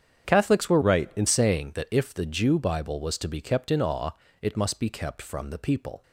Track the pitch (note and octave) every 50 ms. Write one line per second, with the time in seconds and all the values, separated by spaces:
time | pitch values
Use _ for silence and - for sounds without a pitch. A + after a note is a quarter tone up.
0 | _ _ _ _ _ - F3 G3 G3+ - G#3+ G3 - - F3 D#3 A2+ G2+ F#2+ E2+
1 | D#2 - - G#2 G#2 - - - A#2 A2 F#2 D2+ D2 C#2 - - D#2 _ A2 C3+
2 | C3+ - - - F2 D#2 D#2 E2+ G#2+ C3 D#3 E3 C3 F2+ E2 D#2 D2+ D#2 D2 D2
3 | D2 D#2+ - - - D#2+ D#2+ D#2 - - B2+ B2+ - - D#3 D3+ B2 D#2+ C#2+ B1
4 | B1 C3 - _ _ _ _ _ - G#2+ - G#2+ G2+ - - _ A#2 A2 - -
5 | F2 D2 - - - - - C#2+ C#2 C#2 D2+ - - - C#3+ B2+ _ D2 - -
6 | _ _